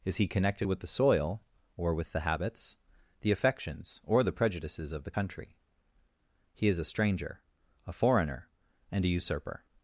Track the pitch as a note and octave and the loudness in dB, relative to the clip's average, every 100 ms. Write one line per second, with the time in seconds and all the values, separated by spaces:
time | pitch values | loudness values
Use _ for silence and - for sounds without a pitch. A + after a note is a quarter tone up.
0 | F#2+ - G2+ G2+ G2 G2+ G2 F#2+ - - | 0 0 2 2 0 0 -2 -2 -4 2
1 | C#3 F#2 D2+ G#2+ _ _ _ - E2+ D#2+ | 4 4 2 -4 _ _ _ -4 0 0
2 | E2 - D#2 D#2+ F#2 - - - _ _ | -2 -2 -2 0 -2 -6 -12 -14 _ _
3 | _ _ G#2 G2+ C3 - - E2 E2+ - | _ _ 0 2 2 0 -10 -10 -12 -14
4 | - A#2 G#2+ - A2+ F2+ D#2 - D2+ D2+ | 0 2 2 2 0 0 -8 -8 -6 -8
5 | C#2+ - G2 - - _ _ _ _ _ | -6 -4 -4 -8 -14 _ _ _ _ _
6 | _ _ _ _ _ - G#2+ F2 D#2+ - | _ _ _ _ _ 0 2 2 -2 0
7 | G#2+ F2+ D2 - _ _ _ _ - - | 2 0 -4 -12 _ _ _ _ -14 0
8 | A#2+ A#2+ D#2 B1 - _ _ _ _ G2 | 4 4 2 -4 -12 _ _ _ _ 0
9 | F2+ F2 - D2 - - _ _ | 2 2 0 -4 -4 -12 _ _